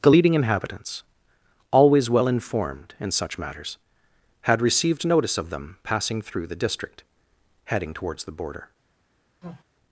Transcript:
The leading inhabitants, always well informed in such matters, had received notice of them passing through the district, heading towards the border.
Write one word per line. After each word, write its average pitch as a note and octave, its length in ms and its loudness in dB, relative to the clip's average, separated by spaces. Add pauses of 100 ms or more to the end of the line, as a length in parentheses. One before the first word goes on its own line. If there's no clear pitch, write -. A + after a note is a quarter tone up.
The C#3+ 80 8
leading E3 260 8
inhabitants, - 680 -2 (680)
always C#3 360 6
well A#2+ 200 2
informed G2 720 -4
in G2+ 100 -6
such - 280 -6
matters, D2+ 400 -12 (640)
had A#2 200 2
received D3+ 440 0
notice E3 340 0
of E2 100 -8
them D2+ 340 -10
passing A2 380 -4
through F2+ 240 -8
the D#2 100 -12
district, - 480 -8 (640)
heading F2 300 -4
towards E2 300 -8
the - 60 -12
border. D#2 380 -12 (1200)